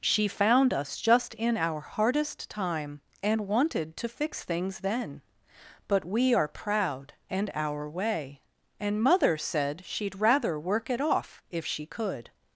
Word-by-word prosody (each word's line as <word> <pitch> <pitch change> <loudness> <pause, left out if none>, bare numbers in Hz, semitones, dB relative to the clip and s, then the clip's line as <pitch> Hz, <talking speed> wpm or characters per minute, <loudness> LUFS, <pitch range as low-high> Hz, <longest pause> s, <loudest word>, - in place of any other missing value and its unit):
"She 210 -1 +4
found 235 +6 +4
us 140 +1 -3
just 235 0 +4
in 230 +1 +1
our 165 -4 0
hardest 250 - -1
time, 155 -7 -4 0.2
and 210 0 +1
wanted 205 - 0
to 235 - -3
fix 300 +6 -4
things 180 +3 -3
then; 220 +6 -3 0.7
but 195 -2 +2
we 240 +7 +2
are 155 -10 +4
proud 160 -7 -2 0.2
and 195 +2 -1
our 150 -1 -3
way, 155 -5 -3 0.4
and 205 0 -1
Mother 265 - +5
said 150 +3 -2
she'd 200 0 -4
rather 220 - +3
work 200 - -1
it 250 +1 0
off 305 - -1
if 165 -2 -4
she 150 - -3
could. 185 - -5
200 Hz, 155 wpm, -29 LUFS, 155-230 Hz, 0.7 s, Mother